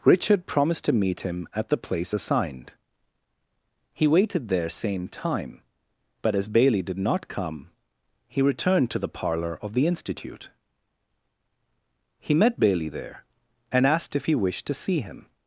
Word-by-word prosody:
Richard 185 0 +5
promised 150 +3 +1
to - - +3
meet 95 -5 0
him 90 -2 -5
at - - -4
the - - +2
place 90 +5 -1
assigned. 65 -9 -1 1.2
He 155 - +2
waited 175 - +2
there 90 -4 -1
same 95 -3 -2
time, - - -5 0.6
but 110 -2 0
as 100 +1 0
Bailey 115 -2 +4
did 95 +1 -7
not 140 - -1
come, 80 -7 -7 0.6
he 135 - -2
returned 140 0 +2
to - - -2
the - - -4
parlor 85 0 -4
of 105 0 -8
the 130 +6 +3
Institute. 175 -1 -4 1.7
He 150 - -1
met 230 +9 +4
Bailey 85 -6 +2
there, - - -10 0.5
and 125 +1 +4
asked 155 +1 +1
if 145 - -1
he 155 - +2
wished 95 -7 -2
to 145 - -1
see 170 +4 +2
him. 105 - -12
110 Hz, 155 wpm, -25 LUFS, 90-155 Hz, 1.7 s, Richard